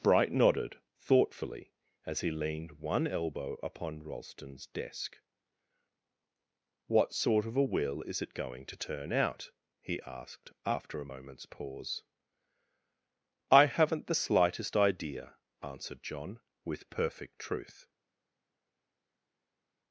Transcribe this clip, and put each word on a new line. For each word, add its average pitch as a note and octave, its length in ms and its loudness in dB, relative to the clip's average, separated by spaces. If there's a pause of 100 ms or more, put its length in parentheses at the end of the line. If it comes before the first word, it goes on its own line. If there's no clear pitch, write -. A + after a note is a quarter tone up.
Bright G2+ 280 6
nodded E2 460 4 (200)
thoughtfully, - 760 2 (320)
as D#2 160 -4
he E2+ 100 0
leaned D#2 480 -4
one F2 260 0
elbow D2+ 560 -4
upon D#2 400 -6
Ralston's C#2 640 -12
desk. - 560 -10 (1700)
"What A2 260 4
sort A2 320 2
of A2+ 100 -6
a C3+ 80 4
will D#2 420 0
is - 180 -6
it - 120 -6
going C2 340 -6
to - 100 -14
turn D2 340 -6
out?" A2 400 -2 (300)
he E2+ 260 -6
asked, B1+ 460 -14 (120)
after A2+ 360 -4
a C#2 100 -10
moment's C2+ 380 -12
pause. C2+ 580 -10 (1500)
"I C#3 160 10
haven't D#3 400 0
the - 80 -2
slightest F#2 640 2
idea," E2+ 600 0 (260)
answered C#2 400 -10
John, D2+ 380 -8 (240)
with - 260 -6
perfect - 480 -4
truth. - 480 -8 (2000)